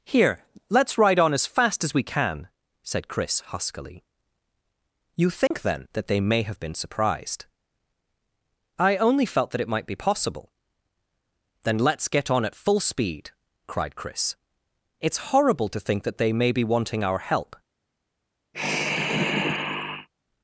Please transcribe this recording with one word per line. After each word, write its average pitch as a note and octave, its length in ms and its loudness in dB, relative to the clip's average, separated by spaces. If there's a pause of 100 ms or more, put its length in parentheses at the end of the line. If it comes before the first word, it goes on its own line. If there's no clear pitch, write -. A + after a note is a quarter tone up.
"Here, D#3 400 2 (260)
let's B3+ 280 2
ride G3 220 6
on D#3+ 140 6
as C#3 120 0
fast - 380 0
as D3+ 100 -4
we C3+ 100 2
can," F2+ 440 -4 (360)
said - 240 -4
Chris - 340 -4
huskily. - 640 -10 (1120)
"You F3 140 2
think, - 320 0
then, D2 320 -2
that G#2+ 140 -4
they G2+ 120 2
may A2 220 2
have G#2+ 180 -6
been D#2 140 -8
surprised?" - 720 -4 (1300)
"I F#3+ 180 4
only A#3+ 300 4
felt - 240 0
that A#2+ 100 -2
it G2+ 80 -4
might A2 160 -2
be - 220 -4
possible." - 440 -4 (1080)
"Then A2 160 0
let's C3+ 300 0
get C#3+ 240 -2
on B2 140 2
at - 100 -6
full G#3 260 0
speed," F#2 540 -4 (380)
cried D2+ 280 -4
Chris. - 400 -6 (640)
"It's - 320 -4
horrible A#3+ 380 4
to G#2+ 100 -6
think G2+ 240 0
that - 140 -4
they A2+ 160 2
may A#2+ 180 4
be A#2+ 120 2
wanting A2 400 0
our F#2+ 160 0
help." - 360 -2 (3000)